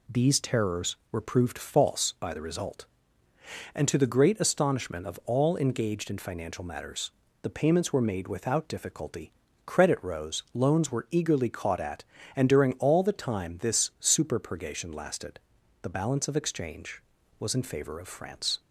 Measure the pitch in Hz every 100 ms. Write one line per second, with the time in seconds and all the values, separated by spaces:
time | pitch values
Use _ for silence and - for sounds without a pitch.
0 | - 120 127 139 - 120 101 87 87 -
1 | _ 113 - 123 123 - - 151 127 -
2 | - - 90 78 80 82 98 - - _
3 | _ _ _ _ - - - - 147 147
4 | 131 120 151 220 - - 143 131 - 87
5 | 98 92 - 123 151 175 135 127 110 104
6 | - 101 - 85 82 - 87 73 71 69
7 | - _ _ _ 110 - 151 175 170 139
8 | 113 92 92 92 - 143 160 98 95 -
9 | 78 85 80 _ _ _ - - 180 127
10 | 90 80 78 - - 120 135 160 151 117
11 | - 170 165 143 120 - 107 90 73 73
12 | - - - - 131 135 135 - 131 165
13 | 190 196 - 104 85 87 117 - - _
14 | - - 156 113 - 87 78 73 87 76
15 | 73 - 76 - _ _ _ _ 101 95
16 | 104 139 - 147 - - 82 80 82 -
17 | _ _ _ _ 110 127 123 78 73 78
18 | 95 - 69 71 - - _